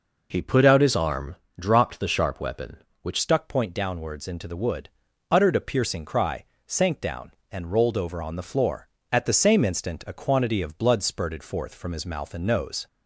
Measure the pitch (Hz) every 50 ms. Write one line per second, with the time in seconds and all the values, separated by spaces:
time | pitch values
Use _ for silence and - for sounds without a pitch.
0 | _ _ _ _ _ _ - 92 85 - - 131 131 135 135 135 143 135 - -
1 | 82 78 69 67 69 69 95 _ _ _ _ - 90 98 113 120 113 - - -
2 | 101 92 - - 85 73 71 - 73 64 60 - 65 55 - - _ _ _ _
3 | _ 90 87 - - - 165 160 _ _ - 135 113 92 87 101 98 95 92 85
4 | 80 78 76 76 - - 87 85 - 85 85 87 110 120 87 69 65 - _ _
5 | _ _ _ _ _ _ 160 185 202 190 135 104 - - - 131 117 - - 85
6 | 78 - - 127 98 82 69 - - _ _ _ _ - - - 185 185 156 _
7 | - 85 67 62 64 - _ _ _ _ - 92 87 85 95 113 117 120 101 107
8 | 87 85 87 85 80 80 82 87 87 - - 135 127 95 67 - - _ _ _
9 | _ _ - 123 - - 110 - - 202 220 208 131 95 87 - - 92 82 -
10 | - 98 98 - - - 135 131 127 110 113 98 85 76 76 _ 107 120 120 101
11 | - - - - 92 80 80 78 - - - 87 67 - - - - 87 85 80
12 | - 92 80 73 73 - - 85 87 104 117 95 69 - - - - _ _ _
13 | _